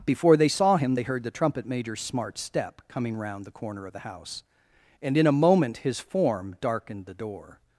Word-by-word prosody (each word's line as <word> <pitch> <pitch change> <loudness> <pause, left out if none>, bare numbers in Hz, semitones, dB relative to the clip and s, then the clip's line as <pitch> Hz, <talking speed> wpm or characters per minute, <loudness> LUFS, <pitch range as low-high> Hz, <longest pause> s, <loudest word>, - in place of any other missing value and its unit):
Before 160 +3 +6
they 155 0 +5
saw 195 +7 +4
him, 130 -6 +1
they 125 -1 0
heard 130 -1 -4
the 115 - -7
trumpet 140 -6 -2
major's 120 -3 -6
smart - - -6
step - - -6
coming 120 -4 -5
round 105 -2 -8
the 100 - -17
corner 100 -4 -11
of 95 - -14
the - - -13
house, - - -12 0.6
and 135 +1 -2
in 155 0 +6
a 150 - +6
moment 160 -4 +4
his 135 -4 -3
form 95 - -2
darkened 110 -4 -5
the 95 - -15
door. 105 0 -12
120 Hz, 210 wpm, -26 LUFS, 105-150 Hz, 0.6 s, Before